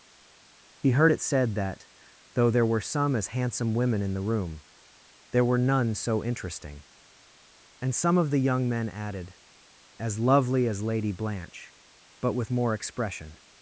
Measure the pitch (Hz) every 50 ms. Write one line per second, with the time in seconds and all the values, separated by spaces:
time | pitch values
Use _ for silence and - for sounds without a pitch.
0 | _ - - - - - - - - - - - - - - - - 135 120 135
1 | 156 165 117 - - - 151 131 127 113 101 104 98 95 90 - - - - -
2 | - - - - - - - 127 120 120 110 123 117 113 113 110 - - - 147
3 | 143 143 135 110 95 - - 127 123 123 - - 120 113 110 117 123 127 113 101
4 | 101 98 95 98 95 104 113 107 92 85 80 76 - - - - - - - -
5 | - - - - - - - 123 123 120 123 123 123 131 139 135 123 113 107 -
6 | - 120 113 110 76 117 123 - - 87 - - - 76 71 71 - - - -
7 | - - - - - - - - - - - - - - - - 131 131 123 -
8 | - 175 175 180 165 147 143 139 131 131 127 127 127 123 120 117 113 110 - 104
9 | 107 104 98 95 87 90 - - - - - - - - - - - - - -
10 | 110 113 101 107 113 127 135 143 131 123 131 131 123 117 104 101 107 110 113 113
11 | 104 107 95 90 107 107 104 95 85 76 - - - - - - - - - -
12 | - - - - - 123 92 123 113 - 123 123 120 117 110 104 - - - -
13 | 117 101 - - 82 76 76 - - - - -